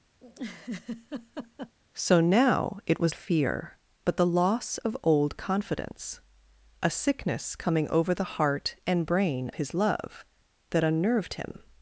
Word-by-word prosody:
So 180 -3 +5
now 205 +3 +4
it 165 - +2
was 165 -2 +1
fear, 160 -9 -2 0.3
but - - 0
the 175 - +5
loss 180 +6 +1
of 225 -2 -3
old 145 -2 +3
confidence, 195 +2 -4 0.6
a - - +3
sickness 280 -2 -2
coming 160 -4 0
over 165 +2 +3
the 185 0 -4
heart 145 -2 +1
and 175 -3 +2
brain 155 -8 0
his 145 -4 -5
love, 205 +5 -1 0.5
that 165 -1 +2
unnerved 175 +7 +1
him. - - -10
175 Hz, 120 wpm, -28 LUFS, 160-195 Hz, 0.6 s, So